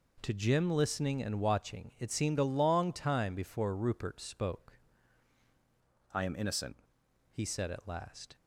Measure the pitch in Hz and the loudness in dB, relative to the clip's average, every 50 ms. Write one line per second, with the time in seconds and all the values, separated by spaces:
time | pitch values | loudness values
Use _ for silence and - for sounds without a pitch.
0 | _ _ _ - - - 110 101 104 113 135 151 175 175 165 151 151 139 - - | _ _ _ -8 -4 -4 -4 0 2 4 4 4 4 4 4 4 2 2 2 -2
1 | 147 139 139 135 - 110 107 104 101 107 107 98 - - - 92 - - _ - | 0 0 0 -2 -2 -2 0 2 2 2 2 2 0 -4 -12 -12 -12 -14 _ -8
2 | 127 113 - - 147 151 151 143 139 135 131 139 147 156 165 175 175 180 - - | -6 -4 0 0 0 2 4 2 2 2 4 4 4 6 6 4 2 0 -2 -2
3 | - 143 143 127 110 95 92 95 92 - - 120 110 101 95 95 110 120 113 - | 0 0 2 2 0 0 -2 -4 -6 -4 -2 -2 0 0 0 0 0 0 0 0
4 | - 92 - - - - - - 110 92 - - _ - - - _ _ _ _ | -4 -6 -6 -8 -14 -14 -6 -2 -2 -2 -2 -6 _ -20 -20 -20 _ _ _ _
5 | _ _ _ _ _ _ _ _ _ _ _ _ _ _ _ _ _ _ _ _ | _ _ _ _ _ _ _ _ _ _ _ _ _ _ _ _ _ _ _ _
6 | _ _ - 95 95 92 85 92 107 98 - - - 62 57 - _ _ _ _ | _ _ -2 0 0 0 -2 -2 -2 -2 -2 -2 -6 -6 -12 -16 _ _ _ _
7 | _ _ _ _ _ _ _ - 107 - - - 95 85 87 - - - 87 82 | _ _ _ _ _ _ _ -6 -6 -4 -4 -4 -4 -4 -6 -8 -8 -8 -8 -8
8 | 82 - - - - _ - _ _ | -8 -12 -14 -16 -18 _ -18 _ _